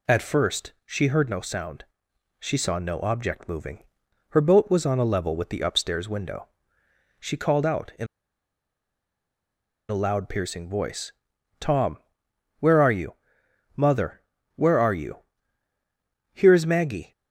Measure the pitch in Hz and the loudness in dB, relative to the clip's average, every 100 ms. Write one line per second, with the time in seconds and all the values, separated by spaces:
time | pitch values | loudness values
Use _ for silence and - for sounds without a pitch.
0 | - 117 - 147 107 - - _ _ - | 2 0 2 0 0 -4 -12 _ _ -2
1 | 143 151 135 95 - 95 82 73 - _ | 0 2 0 -4 -6 -8 -8 -14 -20 _
2 | _ _ _ _ - 139 - 85 87 82 | _ _ _ _ -6 -4 -2 -4 -4 -4
3 | 104 117 110 - - 80 71 69 - _ | -4 -2 -4 -6 -8 -8 -8 -14 -20 _
4 | _ _ _ 156 147 196 208 180 147 131 | _ _ _ 0 6 4 6 0 2 0
5 | 120 98 82 80 87 - 85 - - 85 | 2 0 0 -4 -4 -4 -2 -2 -2 -4
6 | 101 104 92 50 - _ _ _ _ _ | -4 -8 -8 -12 -14 _ _ _ _ _
7 | _ _ - 147 - 147 156 147 - - | _ _ -8 -4 0 0 0 -4 -8 -10
8 | 113 _ _ _ _ _ _ _ _ _ | -10 _ _ _ _ _ _ _ _ _
9 | _ _ _ _ _ _ _ _ - 101 | _ _ _ _ _ _ _ _ -6 -2
10 | 101 101 92 101 90 90 85 101 73 - | 0 -2 -4 -6 -6 -8 -6 -4 -4 -8
11 | - _ _ _ _ _ - 143 101 73 | -14 _ _ _ _ _ -2 0 0 -4
12 | _ _ _ _ _ _ 156 160 139 101 | _ _ _ _ _ _ 4 6 4 2
13 | 78 - _ _ _ _ _ - 143 127 | -6 -12 _ _ _ _ _ 0 2 2
14 | 82 - _ _ _ - 156 147 113 90 | -2 -8 _ _ _ 0 2 4 2 0
15 | 64 - _ _ _ _ _ _ _ _ | -6 -12 _ _ _ _ _ _ _ _
16 | _ _ _ - 190 180 160 170 160 95 | _ _ _ 4 8 8 4 -2 -2 -6
17 | - _ _ | -10 _ _